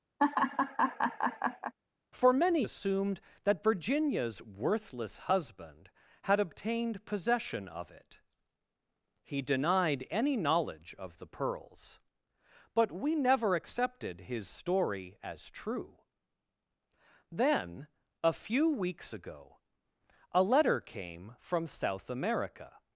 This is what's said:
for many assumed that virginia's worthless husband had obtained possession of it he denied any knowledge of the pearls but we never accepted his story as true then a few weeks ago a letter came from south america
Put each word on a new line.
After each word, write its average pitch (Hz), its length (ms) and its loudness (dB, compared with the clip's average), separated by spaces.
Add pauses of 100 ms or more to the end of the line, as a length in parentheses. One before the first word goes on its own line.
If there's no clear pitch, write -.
(2250)
for 254 180 8
many 330 300 4
assumed 196 600 -2 (240)
that 202 180 2
virginia's 214 800 0
worthless 120 760 -4
husband 87 720 -4 (340)
had 202 180 2
obtained 226 640 -4
possession 160 640 -2
of 85 240 -8
it - 260 -20 (1040)
he 139 180 -4
denied 143 680 0
any 269 240 0
knowledge 147 640 0
of 92 200 -10
the 87 100 -14
pearls - 720 -6 (760)
but 226 160 4
we 240 240 0
never 247 400 4
accepted 98 720 -4
his 117 220 -4
story 104 760 -2
as 90 260 -10
true - 500 -8 (1300)
then 151 560 0 (340)
a 165 120 4
few 294 420 0
weeks 185 400 -6
ago 76 460 -14 (720)
a 180 100 4
letter 220 400 4
came 90 560 -10
from 165 300 -2
south 98 420 -4
america 127 680 -4 (200)